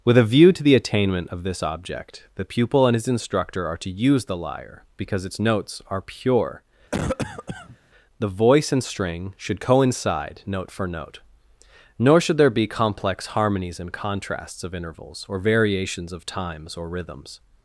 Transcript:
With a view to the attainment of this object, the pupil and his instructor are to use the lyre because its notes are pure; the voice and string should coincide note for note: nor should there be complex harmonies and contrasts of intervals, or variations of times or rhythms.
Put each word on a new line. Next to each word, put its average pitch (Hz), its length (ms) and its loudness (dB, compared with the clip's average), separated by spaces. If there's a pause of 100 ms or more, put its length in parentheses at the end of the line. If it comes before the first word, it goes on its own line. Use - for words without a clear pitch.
With 120 140 6
a 123 60 8
view 139 300 8
to 156 100 -4
the 143 100 8
attainment 98 560 2
of 87 140 -8
this 92 180 -6
object, 80 600 -8 (100)
the - 120 -8
pupil 127 420 2
and 120 80 4
his 113 120 -4
instructor 98 600 -4
are 82 100 -6
to - 120 -8
use 120 360 2
the 92 120 -4
lyre 71 460 -12 (140)
because 98 280 -4
its - 140 -10
notes 104 400 0 (100)
are 95 120 -6
pure; 107 640 -2 (1500)
the 107 100 -2
voice 117 440 4
and 135 120 0
string 90 540 -6
should - 220 -6
coincide 120 880 0
note 95 240 -6
for 95 160 -6
note: 82 320 -10 (800)
nor 147 200 6
should 165 180 0
there 143 120 6
be 110 160 2
complex 104 640 -2
harmonies 98 520 -2
and 87 140 -10
contrasts - 720 -8
of 87 100 -10
intervals, - 560 -12
or 98 80 -6
variations 95 760 0
of 87 140 -12
times 80 500 -8
or 85 140 -10
rhythms. 82 500 -10 (240)